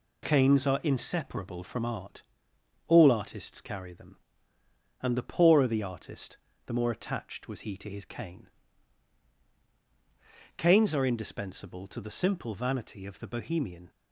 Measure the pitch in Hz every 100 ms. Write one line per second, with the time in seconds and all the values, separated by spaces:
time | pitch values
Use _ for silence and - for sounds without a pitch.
0 | _ _ - 147 131 139 139 135 160 135
1 | - 175 - 117 92 90 90 123 117 107
2 | 95 - _ _ _ _ _ _ - 170
3 | 151 113 - 107 - - - 98 90 87
4 | 90 - _ _ _ _ _ _ _ _
5 | 127 120 - - 170 156 127 110 98 87
6 | - 101 - - _ _ - 120 120 113
7 | - 123 - - - 104 107 95 101 101
8 | - - 95 92 101 _ _ _ _ _
9 | _ _ _ _ _ _ _ _ _ _
10 | _ _ _ - - - 170 202 208 147
11 | 131 117 107 - 98 - 95 92 95 -
12 | 104 - 185 185 120 98 123 135 - 110
13 | 98 - 101 117 107 165 107 87 90 _
14 | _